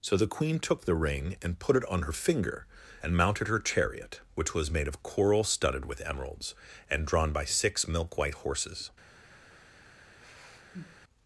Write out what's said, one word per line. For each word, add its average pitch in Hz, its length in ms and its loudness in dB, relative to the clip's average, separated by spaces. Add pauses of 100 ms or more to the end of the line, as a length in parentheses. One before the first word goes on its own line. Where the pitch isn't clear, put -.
So - 140 2
the 104 100 4
Queen 156 300 0
took - 280 -2
the 87 100 4
ring 76 480 -2
and 87 160 -4
put - 160 4
it 127 100 4
on 90 180 0
her 82 80 -4
finger, - 540 -2 (360)
and 85 140 0
mounted 95 320 2
her 107 120 0
chariot, - 600 -2 (140)
which - 200 -2
was 78 160 0
made 73 200 0
of - 120 -12
coral 104 420 4
studded 67 420 0
with 69 160 -10
emeralds, 67 520 -8 (360)
and 76 180 0
drawn 80 240 4
by 73 140 -2
six - 420 0
milk 82 320 -2
white 73 160 0
horses. - 560 -6 (2250)